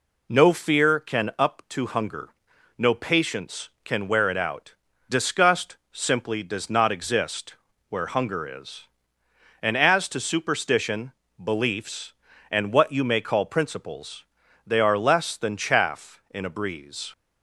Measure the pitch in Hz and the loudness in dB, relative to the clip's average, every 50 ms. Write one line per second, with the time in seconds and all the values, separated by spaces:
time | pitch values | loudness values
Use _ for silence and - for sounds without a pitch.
0 | _ _ _ _ _ _ 117 131 151 175 165 - - - 151 147 147 156 156 147 | _ _ _ _ _ _ 6 6 6 6 6 2 -2 0 2 4 4 4 2 0
1 | _ - - 120 107 110 - - 139 151 - - _ _ - 143 127 110 - 117 | _ -4 -2 -2 -2 -2 0 0 -2 -2 -2 -8 _ _ -6 -6 -6 -2 -2 -4
2 | 110 98 82 73 67 - _ _ _ _ _ _ _ _ _ - 117 120 113 - | -4 -4 -8 -12 -14 -16 _ _ _ _ _ _ _ _ _ 0 2 2 2 0
3 | - - 165 165 156 - - 107 87 - - - - - _ _ _ - 127 104 | -2 0 2 2 2 0 -6 -8 -8 -8 -12 -14 -14 -16 _ _ _ -4 -4 -4
4 | 101 95 110 110 107 95 92 92 90 80 71 71 _ - _ _ _ _ _ _ | -2 0 2 2 2 2 0 -2 -4 -4 -6 -10 _ -20 _ _ _ _ _ _
5 | _ _ 127 127 - - - - 180 180 180 - - - - _ _ _ _ - | _ _ -2 -2 -2 -2 2 4 4 4 4 2 -4 -12 -18 _ _ _ _ -8
6 | - - 135 120 - 120 113 107 98 87 104 95 - - 110 117 113 110 104 87 | -2 0 0 0 0 -4 -6 -6 -4 -6 -6 -6 -6 0 2 2 2 2 0 -4
7 | - - 120 107 82 73 - - - - - _ _ _ _ _ _ _ 104 92 | -4 -2 -2 -2 -2 -2 -8 -12 -14 -14 -20 _ _ _ _ _ _ _ -6 -6
8 | 85 82 - 131 127 110 95 87 78 69 65 67 69 - - - - _ _ _ | -6 -2 -2 -2 -2 -2 -4 -6 -8 -8 -12 -14 -16 -16 -18 -18 -20 _ _ _
9 | _ _ _ _ _ _ _ _ _ _ _ _ - 110 110 127 143 170 185 196 | _ _ _ _ _ _ _ _ _ _ _ _ -4 -2 2 4 4 6 6 4
10 | 175 - - 135 - - - 165 - - 151 - - - 127 110 - - 107 107 | 0 -4 -6 -6 -4 -2 -4 -4 -2 -2 -4 -4 0 2 2 2 2 -2 -4 -6
11 | 117 131 _ _ _ _ _ - 92 98 110 107 123 123 98 104 - - - - | -6 -12 _ _ _ _ _ -8 -4 -2 0 0 0 -2 -2 -6 -8 -12 -14 -14
12 | - - _ _ _ _ - - _ _ - 104 101 104 110 143 156 - 139 135 | -14 -16 _ _ _ _ -20 -20 _ _ -2 -2 -2 2 4 4 2 4 0 -2
13 | 135 120 117 110 104 - 120 107 95 - - 165 156 - - - _ 87 76 71 | 0 0 0 -2 0 0 0 0 0 0 -2 -2 -2 -2 -6 -12 _ -10 -14 -12
14 | 73 - - - _ _ _ _ _ _ _ _ _ - 113 113 110 107 104 104 | -14 -16 -16 -18 _ _ _ _ _ _ _ _ _ 0 2 4 4 4 4 4
15 | 107 131 160 170 156 - - - - 107 104 101 - - 135 117 98 82 73 - | 4 4 4 4 2 -4 -6 -4 -4 -4 -4 -4 0 2 4 4 4 2 -2 -10
16 | - - - _ _ _ - 98 95 92 80 104 104 98 85 76 69 71 73 - | -16 -20 -20 _ _ _ -10 -8 -8 -8 -6 -6 -6 -6 -6 -10 -14 -16 -14 -12
17 | - - - _ _ _ _ _ | -12 -12 -14 _ _ _ _ _